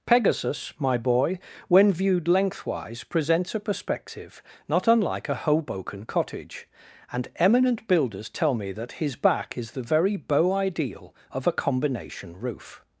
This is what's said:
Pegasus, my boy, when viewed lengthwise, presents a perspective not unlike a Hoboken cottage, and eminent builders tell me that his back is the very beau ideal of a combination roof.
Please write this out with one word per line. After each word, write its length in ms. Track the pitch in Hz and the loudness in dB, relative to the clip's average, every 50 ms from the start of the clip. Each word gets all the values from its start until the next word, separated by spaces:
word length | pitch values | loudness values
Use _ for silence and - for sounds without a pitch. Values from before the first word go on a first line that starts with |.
| _ | _
Pegasus, 680 | - 240 247 226 190 135 - - 127 143 - - - - _ | 4 4 4 6 2 0 2 -2 -4 -4 -4 -8 -14 -6 _
my 180 | 147 135 127 | 0 0 0
boy, 420 | 117 113 127 120 123 135 165 185 175 - - - - - | 2 2 2 2 4 2 0 -2 -6 -8 -18 -20 -20 0
when 260 | _ 175 190 202 208 180 | _ 6 6 8 6 4
viewed 340 | 160 190 196 185 175 151 | 2 2 2 2 2 2
lengthwise, 760 | 165 175 190 196 190 - - - - 98 82 160 95 117 120 - | 2 2 4 2 0 -2 -4 -6 -4 -4 -4 -6 -8 -10 -12 -12
presents 520 | _ - 165 143 139 165 175 180 - - | _ -2 -2 2 2 2 2 0 -2 -4
a 40 | 208 | -6
perspective 840 | 202 - 185 - - - 135 - _ - - 104 87 87 - - _ - - - _ | -4 -4 -6 -4 -2 -4 -4 -4 _ -14 -12 -12 -14 -14 -16 -20 _ -20 -20 -20 _
not 200 | - 147 180 - | 0 0 2 4
unlike 420 | 226 233 233 196 123 95 101 - - | 4 4 4 2 0 -2 -4 -2 -4
a 60 | 135 | -4
Hoboken 720 | - - 156 151 160 151 - 104 95 - - - 98 110 | -2 2 2 2 2 2 -2 -6 -6 -6 -8 -8 -8 -10
cottage, 640 | - - 175 156 - - 90 73 82 - - - _ _ - - - - - - - | -2 -2 -2 -2 -2 -6 -10 -10 -10 -16 -16 -18 _ _ -20 -20 -20 -20 -20 -16 -6
and 180 | - 127 123 - _ | -4 -4 -4 -4 _
eminent 500 | - 170 196 226 254 254 254 240 220 - | 2 4 4 6 4 4 2 0 -2 0
builders 420 | - 185 170 139 117 95 95 107 - | 2 2 2 2 0 -4 -8 -10 -10
tell 240 | - - - 151 127 | -4 0 0 0 0
me 180 | 110 101 98 | 0 -4 -4
that 220 | 95 107 117 123 - | -6 -6 -8 -10 -6
his 220 | - 160 147 123 | -4 -4 -4 -4
back 420 | - - 190 151 107 101 _ - | 2 2 2 2 2 -4 _ -6
is 140 | 131 117 - | -8 -8 -6
the 120 | - 135 120 | -8 -8 -2
very 340 | 117 156 156 175 202 208 | 0 2 2 2 2 -2
beau 360 | 175 131 - 147 147 170 180 190 | -4 -2 0 2 2 2 2 2
ideal 600 | 196 196 196 165 - 151 117 92 - 95 90 _ _ _ _ | 0 -2 -2 0 -2 -4 -4 -4 -10 -14 -18 _ _ _ _
of 140 | - 131 131 | -8 0 0
a 40 | 175 | 0
combination 880 | 165 - - 147 127 127 139 143 131 98 80 78 - - - 90 85 92 | 0 2 0 0 0 2 0 0 -2 -4 -6 -10 -12 -12 -12 -12 -10 -6
roof. 440 | 113 127 110 - - - - - _ _ _ _ | -6 -6 -6 -6 -14 -18 -20 -20 _ _ _ _